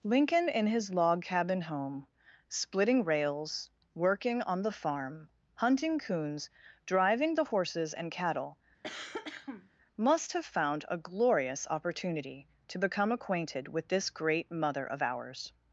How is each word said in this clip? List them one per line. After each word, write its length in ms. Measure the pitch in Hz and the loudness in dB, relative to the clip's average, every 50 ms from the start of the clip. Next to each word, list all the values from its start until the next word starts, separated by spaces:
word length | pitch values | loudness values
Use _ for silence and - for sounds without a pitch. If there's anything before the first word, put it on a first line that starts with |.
| - | 0
Lincoln 460 | 208 233 269 294 269 339 339 349 330 | 4 4 4 4 4 4 2 2 2
in 160 | - 233 214 | 2 2 2
his 260 | 214 226 233 208 196 | 2 2 0 -2 0
log 320 | 185 180 170 170 170 180 175 | 2 4 6 6 4 2 0
cabin 380 | - 185 175 175 175 190 185 | 0 0 0 2 2 0 -2
home, 460 | 165 165 156 143 139 139 139 139 139 _ _ _ _ - - _ _ _ | -2 -4 -4 -4 -4 -4 -6 -8 -10 _ _ _ _ -20 -20 _ _ _
splitting 540 | - - - _ - 190 202 226 254 262 202 | -8 -8 -8 _ 2 2 4 4 4 4 4
rails, 640 | 160 156 151 147 147 143 147 156 156 - - - _ _ _ _ _ _ | 4 2 2 2 0 -2 -4 -6 -6 -8 -10 -10 _ _ _ _ _ _
working 480 | 165 175 185 202 294 - 247 240 247 | 2 2 2 2 2 0 -2 0 0
on 220 | - - 180 185 196 | 0 0 -2 0 0
the 80 | 220 | -2
farm, 580 | 208 - - 156 143 143 135 135 160 160 156 - _ _ _ _ _ | -4 -2 -2 -2 -2 -2 -4 -6 -8 -12 -16 -20 _ _ _ _ _
hunting 460 | - 226 240 269 269 311 320 320 294 | 0 2 4 4 4 2 0 0 -2
coons, 500 | - - 190 165 151 147 147 147 - - _ - - - - _ _ | -2 -2 -2 0 0 -2 -4 -6 -8 -12 _ -20 -20 -20 -20 _ _
driving 480 | - 185 185 185 196 220 240 302 320 320 | 0 2 4 4 4 4 2 2 0 2
the 80 | 320 302 | 0 0
horses 500 | - - 196 175 - - 170 160 151 156 | 2 2 0 0 0 -2 -4 -4 -4 -4
and 160 | - 170 165 | -8 -8 -8
cattle, 480 | - - 180 170 156 135 135 143 151 _ _ _ _ _ - - - - - - - 453 - 311 - - - - 226 196 - _ _ _ _ _ _ | -6 -4 -2 -2 -2 -2 -4 -8 -12 _ _ _ _ _ -14 -12 -12 -12 -12 -10 -10 -10 -10 -10 -14 -12 -12 -14 -14 -14 -18 _ _ _ _ _ _
must 360 | - 214 262 311 330 - - - | 2 4 4 4 4 2 -4 -4
have 140 | 349 320 | -6 -6
found 360 | - - 180 156 143 147 151 - - | -2 -2 0 0 2 0 -2 -4 -6
a 80 | 175 | -6
glorious 720 | 170 156 175 180 196 233 247 220 151 131 127 135 139 - - | -6 -6 -10 0 2 4 4 4 4 2 0 -4 -6 -4 -4
opportunity 760 | 151 156 - 175 160 - - 180 165 151 147 143 131 139 139 _ _ _ _ - | -4 -2 -2 -4 -4 -2 -4 -2 -4 -4 -6 -8 -14 -16 -20 _ _ _ _ -12
to 100 | - 185 | -2 -2
become 320 | 190 190 - 208 202 214 | 0 0 2 2 2 2
acquainted 560 | 233 240 - - 190 170 165 147 - 135 135 151 | 2 -2 0 -2 -2 0 -2 -2 -4 -6 -6 -4
with 180 | 147 160 160 - | -4 -6 -2 0
this 200 | 180 190 190 - | 0 0 0 -2
great 400 | _ - 160 160 156 165 165 _ | _ -2 0 0 0 0 -2 _
mother 360 | 170 160 151 147 143 139 135 | -4 0 0 0 0 -2 -4
of 160 | - 135 147 | -4 -2 -2
ours. 500 | 143 120 123 123 120 123 131 - - - _ _ _ _ | -2 -2 -2 -4 -8 -10 -12 -12 -14 -14 _ _ _ _